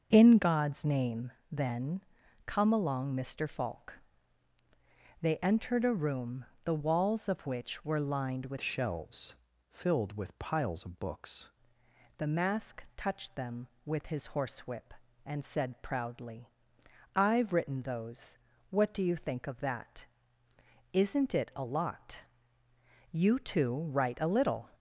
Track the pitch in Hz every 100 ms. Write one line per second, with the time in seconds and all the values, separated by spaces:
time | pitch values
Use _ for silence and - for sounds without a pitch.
0 | _ 214 233 226 175 156 147 139 147 139
1 | 123 113 123 - _ 147 131 120 135 185
2 | _ _ _ _ - - 208 220 165 131
3 | 139 131 123 - 151 - 123 - - -
4 | _ _ _ _ _ _ _ _ _ _
5 | - - 165 156 180 220 - 247 247 214
6 | 147 131 120 127 123 - - 160 147 165
7 | 196 220 - 180 143 123 - - 151 156
8 | 143 139 131 131 131 135 - - 120 85
9 | - - - - _ _ _ - 180 151
10 | 98 104 95 - - 156 120 82 90 87
11 | 95 73 - - - _ _ _ _ _
12 | - - 151 160 185 214 - - - -
13 | 202 - - - 123 120 123 _ - 156
14 | - 151 - 147 131 - - 120 _ -
15 | _ _ - 147 - 156 127 123 - 131
16 | 120 117 120 113 120 _ _ _ - -
17 | - - 202 233 220 175 - 135 127 120
18 | 113 120 - - _ _ _ 190 208 202
19 | 185 170 - 123 - 123 139 120 - -
20 | - _ _ _ _ _ _ - _ 190
21 | 196 285 269 151 - - 123 143 165 -
22 | - - - _ _ _ _ _ _ -
23 | _ 160 190 254 - 175 127 131 165 139
24 | 127 120 160 214 262 110 - _